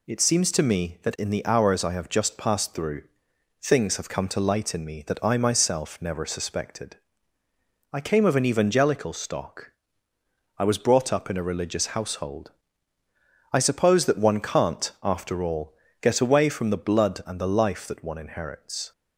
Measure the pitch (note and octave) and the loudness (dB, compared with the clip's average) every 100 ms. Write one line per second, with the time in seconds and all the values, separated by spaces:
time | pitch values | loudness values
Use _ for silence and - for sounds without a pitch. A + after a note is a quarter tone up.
0 | - A2+ - E3+ F3+ - C#3+ F#2+ F2 - | -10 -2 2 2 2 2 2 2 0 -4
1 | A2+ - G2+ G2+ - A#2 G#2 F#2+ E2+ F2+ | -6 -4 -2 -2 2 4 4 2 0 -4
2 | D#2+ G#2+ - - A2+ G2+ - - D#2+ D2 | -2 0 -2 -4 -2 -2 -2 -4 -6 -6
3 | - _ _ _ _ _ - C#3+ G2+ - | -12 _ _ _ _ _ 2 2 2 -4
4 | - - F#2+ - G2 G#2 - E2+ D#2 D#2 | -4 -4 -2 0 0 0 -2 -8 -8 -12
5 | - G2 G#2+ A#2+ A#2+ A#2+ - E2 D2 - | -8 -2 0 2 2 2 0 -2 -8 -8
6 | E2+ D#2 D#2 - - F#2 C2+ - C#2 - | -8 -6 -6 -8 -6 -6 -8 -14 -18 -18
7 | _ _ _ _ _ _ _ _ _ C#3 | _ _ _ _ _ _ _ _ _ -10
8 | - G#3+ G#3 C3+ B2+ A2+ G#2 B2 D3 C#3+ | 2 4 4 2 2 2 4 4 2 2
9 | E2 - - C#2 - - - _ _ _ | -6 -10 -8 -8 -8 -18 -20 _ _ _
10 | _ _ _ _ _ - G2+ G2 B2 C3 | _ _ _ _ _ -2 0 2 4 4
11 | - G2 - F#2 F2 F2+ F2 E2+ - A2+ | 4 -4 -4 -6 -4 -4 -4 -4 -4 -4
12 | A2 - D2 D2 D#2 _ _ _ _ _ | -6 -6 -8 -10 -16 _ _ _ _ _
13 | _ _ _ _ _ C3 C3 C3+ F3+ F#3 | _ _ _ _ _ 0 2 4 4 6
14 | C3+ G2+ G#2+ G#2 - D3+ F#2+ D2 - _ | 4 4 4 2 2 2 2 -2 -8 _
15 | G2+ F2+ - F2+ F2 D#2+ D2+ _ _ _ | -2 -2 -4 -4 -2 -4 -8 _ _ _
16 | A#2 - B2 C#3+ D3+ - A2 G2 G#2 G#2+ | 0 2 4 4 4 0 -2 -2 2 2
17 | G#2 F2+ - F2+ F#2 G#2 G#2+ F2+ - - | 2 0 -12 -6 0 2 0 -2 -10 -10
18 | E2 D#2+ D2+ - D#2 C#2 - - - _ | -10 -12 -12 -10 -10 -12 -12 -12 -12 _
19 | _ | _